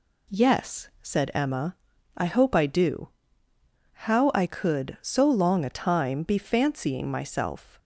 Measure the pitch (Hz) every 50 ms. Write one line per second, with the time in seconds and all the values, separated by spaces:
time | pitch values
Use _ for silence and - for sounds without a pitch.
0 | _ _ _ _ _ _ 202 185 240 269 226 - - - - - - - _ _
1 | - - - 151 139 135 - 147 143 135 131 127 143 175 - _ _ _ _ _
2 | _ _ _ - 175 170 - 240 262 262 - 175 151 143 - 175 180 156 - -
3 | - - _ _ _ _ _ _ _ _ _ _ _ _ _ _ _ _ _ -
4 | - - 220 240 269 285 - - 180 - - - - 175 151 139 131 131 - -
5 | - - - - 269 302 277 202 180 175 190 185 147 127 - - - 185 175 170
6 | 143 127 135 143 165 - 208 202 - - - 233 262 302 294 - - 147 131 127
7 | 139 139 135 131 135 - - - 110 87 71 - - - - _ _